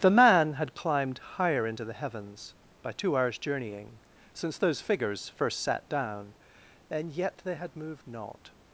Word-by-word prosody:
The 190 - +9
man 185 -8 +9
had 145 -2 -4
climbed 140 -6 -1
higher 165 -11 0
into 115 +1 -6
the 115 - -8
heavens, 105 -2 -9 0.3
by - - -6
two - - -1
hours' 125 -3 +2
journeying, 110 -6 -6 0.3
since - - -5
those - - +2
figures 100 -3 -1
first - - -1
sat - - -2
down 105 -7 -4 0.5
and 155 0 -4
yet 185 +4 -3
they 180 -2 -3
had 175 +1 -10
moved 155 -3 -11
not. 115 -4 -12
135 Hz, 165 wpm, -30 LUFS, 110-160 Hz, 0.5 s, The